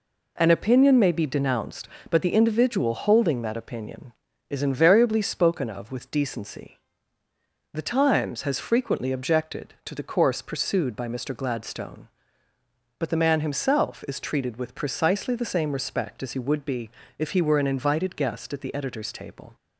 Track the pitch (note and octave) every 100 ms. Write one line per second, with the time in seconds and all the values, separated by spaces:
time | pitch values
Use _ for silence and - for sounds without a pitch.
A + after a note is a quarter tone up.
0 | _ _ _ - E3 E3 G3+ B3+ C#4 C4
1 | F#3+ D#3+ D3+ C#3+ C#3 B2 - - - -
2 | - E3 F3 G#3+ A3+ G#3+ B3 F#3+ A#2 A2+
3 | - A3 F#3+ B2+ A2+ A2+ - A2+ G#2+ F#2
4 | B2 _ _ _ _ C#3 C#3+ B2+ E3 G#3+
5 | A#3 A3 G#3 - E3+ E3+ B2 F#2+ G#2+ C3
6 | - D3+ C#3+ - G#2 - - _ _ _
7 | _ _ _ _ _ _ _ D3+ - B3
8 | C#4+ D#3 G#2 - D3 C3 - A#3+ - F3+
9 | B2+ C3 B2+ D#3+ - - - _ - D3
10 | C#3+ - D3+ B2 - D3 - G3 C3+ G#2+
11 | A#2+ A#2 - B2+ C3 A#2 - - G#2 A2
12 | A2+ _ _ _ _ _ _ _ _ _
13 | A#2+ D#3+ E3 D#3+ D3+ C#3 - C#4+ C3 -
14 | - C3+ - D3+ B2 A2+ B2 - C#3 -
15 | E3 G3+ - A#3+ A#3+ E3+ D3+ C3+ - -
16 | A2 - B2+ C3+ B2 D3+ C#3+ B2 A2+ -
17 | - - D#3 F#3 D3+ D3+ C#3 C3+ C#3+ D#3
18 | F3+ - C3 - - C#3 C3+ C#3+ C3+ A#2
19 | G#2 - - - - A#2+ _